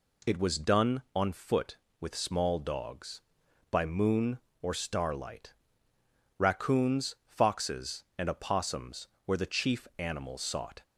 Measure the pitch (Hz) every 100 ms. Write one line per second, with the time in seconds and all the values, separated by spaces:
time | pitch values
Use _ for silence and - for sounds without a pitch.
0 | _ _ - 87 92 76 76 104 117 131
1 | - 95 98 - - 98 - - _ _
2 | 82 - - 87 87 85 73 69 58 65
3 | - - _ _ _ _ _ 85 80 87
4 | 107 110 117 123 _ _ 90 87 - 95
5 | 85 71 62 58 - _ _ _ _ _
6 | _ _ _ _ 95 92 - 131 127 135
7 | - - _ - 110 101 - 65 64 -
8 | _ - 87 82 - 98 - 71 64 -
9 | - _ - 92 92 - 131 123 - -
10 | 85 76 67 65 - 76 58 - _